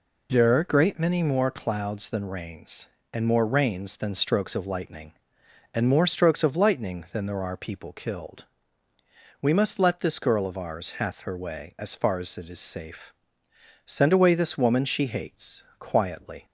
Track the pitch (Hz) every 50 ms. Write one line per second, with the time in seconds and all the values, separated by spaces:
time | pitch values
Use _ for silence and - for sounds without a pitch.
0 | _ _ _ _ _ _ 131 123 117 117 120 143 175 - - 139 156 196 - -
1 | 160 175 180 180 170 151 135 131 131 131 - - - 120 104 104 104 101 107 104
2 | - - - 104 101 95 95 90 85 82 82 78 - - - - - _ _ _
3 | _ _ - 117 113 113 117 117 113 110 123 143 143 120 95 90 98 98 - -
4 | - 104 98 - - - 117 101 95 - - 107 90 98 95 92 90 - - 80
5 | 78 76 _ _ _ _ _ _ _ _ _ _ _ _ - 113 117 127 135 151
6 | 175 175 - - 180 170 156 - - 147 131 165 196 214 185 131 113 92 90 87
7 | 80 - - 110 98 101 101 98 95 90 92 - - - 101 - - 85 - -
8 | - 113 101 87 80 - - - - _ _ _ _ _ _ _ _ _ _ _
9 | _ _ _ - - - _ _ - 139 160 190 214 - - - 190 180 170 _
10 | - 170 - - - 131 113 104 95 95 90 95 90 85 80 82 82 - - -
11 | 110 95 - - - 104 92 90 90 87 78 76 73 85 _ - 107 - - -
12 | - 110 95 90 90 - - - 85 82 90 - - - - 85 80 80 82 -
13 | - - _ _ _ _ _ _ _ _ _ _ - - _ _ _ - - -
14 | 143 151 180 185 185 175 175 165 175 - - - 123 117 117 127 135 131 - -
15 | 143 123 107 98 80 - _ - - - - - _ _ _ _ - - - 120
16 | 101 92 85 78 - - 80 71 - _